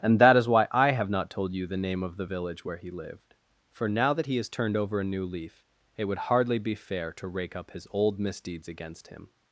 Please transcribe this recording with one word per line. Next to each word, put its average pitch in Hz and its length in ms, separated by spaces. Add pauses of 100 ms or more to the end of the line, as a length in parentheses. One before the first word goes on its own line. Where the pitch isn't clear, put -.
And 113 180
that 123 180
is 117 100
why 113 240
I 135 200
have 113 180
not 95 200
told 95 240
you 92 140
the 95 100
name 92 240
of 90 160
the 98 80
village 87 400
where 87 140
he 90 120
lived; 82 440 (360)
for - 200
now 123 240
that 151 140
he 135 100
has 113 120
turned 110 280
over 104 240
a 98 100
new 95 160
leaf, 87 380 (320)
it 110 80
would 98 160
hardly 120 400
be 107 160
fair 85 380
to - 120
rake 90 300
up 87 160
his - 180
old 101 300
misdeeds 90 480
against 82 400
him. - 220 (220)